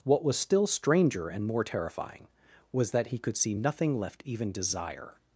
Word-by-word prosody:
What 140 Hz, +3 st, +4 dB
was 140 Hz, -4 st, +2 dB
still 200 Hz, +1 st, +4 dB
stranger 145 Hz, -, +3 dB
and 105 Hz, +4 st, -5 dB
more 115 Hz, +1 st, 0 dB
terrifying 110 Hz, -, -6 dB, 0.4 s
was 125 Hz, -4 st, 0 dB
that 120 Hz, -2 st, +1 dB
he 125 Hz, -, -5 dB
could 115 Hz, -1 st, -5 dB
see 110 Hz, -1 st, +2 dB
nothing 145 Hz, +6 st, 0 dB
left 100 Hz, -3 st, -7 dB
even 115 Hz, -6 st, -5 dB
desire. 90 Hz, -3 st, -4 dB
115 Hz, 180 wpm, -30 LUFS, 105-145 Hz, 0.4 s, What